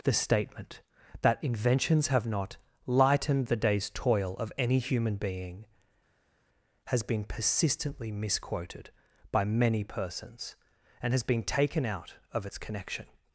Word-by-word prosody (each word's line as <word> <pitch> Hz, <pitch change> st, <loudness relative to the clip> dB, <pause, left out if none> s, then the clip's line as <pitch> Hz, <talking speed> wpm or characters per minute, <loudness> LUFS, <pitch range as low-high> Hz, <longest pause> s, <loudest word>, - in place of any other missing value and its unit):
The -, -, +3 dB
statement -, -, 0 dB, 0.4 s
that 115 Hz, -, +4 dB
inventions 130 Hz, +5 st, +3 dB
have 130 Hz, -5 st, +2 dB
not 100 Hz, -4 st, -4 dB, 0.3 s
"lightened 135 Hz, +1 st, +4 dB
the 120 Hz, -, +2 dB
day's 105 Hz, -3 st, +1 dB
toil 100 Hz, -7 st, +1 dB
of 115 Hz, -2 st, -4 dB
any 130 Hz, 0 st, +3 dB
human 115 Hz, -4 st, 0 dB
being" 95 Hz, +1 st, -6 dB, 1.2 s
has 125 Hz, -2 st, +1 dB
been 110 Hz, -2 st, -2 dB
persistently 125 Hz, +2 st, +1 dB
misquoted 105 Hz, -4 st, -3 dB, 0.4 s
by -, -, +3 dB
many 110 Hz, 0 st, +2 dB
persons 110 Hz, +3 st, -7 dB, 0.5 s
and 120 Hz, 0 st, 0 dB
has 130 Hz, -1 st, +3 dB
been 115 Hz, -2 st, 0 dB
taken 145 Hz, -, +1 dB
out 105 Hz, -7 st, -5 dB, 0.2 s
of 100 Hz, -, -3 dB
its 100 Hz, -, -9 dB
connection. 105 Hz, -3 st, -7 dB
115 Hz, 130 wpm, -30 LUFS, 105-130 Hz, 1.2 s, that